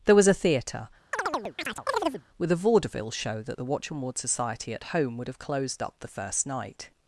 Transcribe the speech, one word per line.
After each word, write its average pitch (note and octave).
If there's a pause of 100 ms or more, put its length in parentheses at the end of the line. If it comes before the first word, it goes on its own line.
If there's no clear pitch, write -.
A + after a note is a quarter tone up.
There G#3
was G3+
a G3
theatre, B2 (1500)
with F3
a F3
vaudeville E3+
show A2
that -
the B2
Watch -
and D3+
Ward B2+
Society A#2
at -
home C3+
would B2
have C3
closed C3+
up -
the -
first -
night. C3 (180)